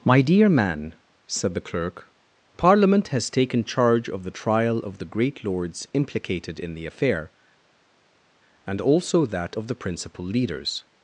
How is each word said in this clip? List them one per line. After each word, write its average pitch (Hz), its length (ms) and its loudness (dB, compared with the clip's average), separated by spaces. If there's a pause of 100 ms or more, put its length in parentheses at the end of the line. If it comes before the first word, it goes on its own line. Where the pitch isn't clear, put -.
"My 127 180 6
dear 190 280 6
man," 85 460 0 (320)
said - 260 -4
the 101 80 -4
clerk, - 500 -6 (460)
"Parliament 196 520 4
has 120 200 -2
taken 127 340 0
charge 120 460 2
of 92 140 -8
the 92 80 -8
trial 113 480 0
of 98 180 -10
the 92 80 -8
great 117 380 -4
lords 90 500 -4
implicated 101 680 -4
in 87 140 -8
the 80 140 -10
affair, 82 440 -2 (1300)
and 98 140 -6
also 156 460 2
that 90 320 -6
of 110 120 -6
the 120 80 -4
principal - 500 -8
leaders. 95 600 -4 (180)